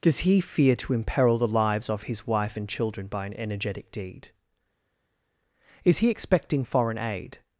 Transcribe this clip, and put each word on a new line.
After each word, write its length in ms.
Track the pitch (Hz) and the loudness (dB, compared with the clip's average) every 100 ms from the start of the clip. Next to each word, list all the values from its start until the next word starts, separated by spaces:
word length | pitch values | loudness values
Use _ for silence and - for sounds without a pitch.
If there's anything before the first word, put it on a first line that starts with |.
Does 180 | 165 143 | 2 2
he 220 | 180 196 | 4 2
fear 340 | - - 135 123 | 2 4 4 4
to 160 | - | 0
imperil 440 | 120 110 - 123 117 | -2 0 2 4 4
the 100 | 117 | 2
lives 400 | 110 107 107 107 | 2 2 0 -2
of 160 | 107 | -6
his 220 | - 113 | -4 -8
wife 320 | - 107 104 | -2 -2 0
and 140 | - 104 | -6 -8
children 380 | - 113 101 95 | -4 -4 -4 -8
by 180 | 101 | -6
an 80 | 98 | -8
energetic 580 | 104 107 101 104 98 - | -8 -6 -4 -4 -6 -10
deed? 380 | 107 92 87 - _ _ _ _ _ _ _ _ _ _ _ _ _ _ _ | -10 -10 -14 -20 _ _ _ _ _ _ _ _ _ _ _ _ _ _ _
Is 140 | 185 165 | 0 2
he 120 | 233 | 2
expecting 540 | 220 - 180 - 143 | 0 0 0 0 -4
foreign 380 | 123 135 113 110 | 0 0 0 -2
aid? 400 | 113 98 - - _ | -6 -6 -10 -18 _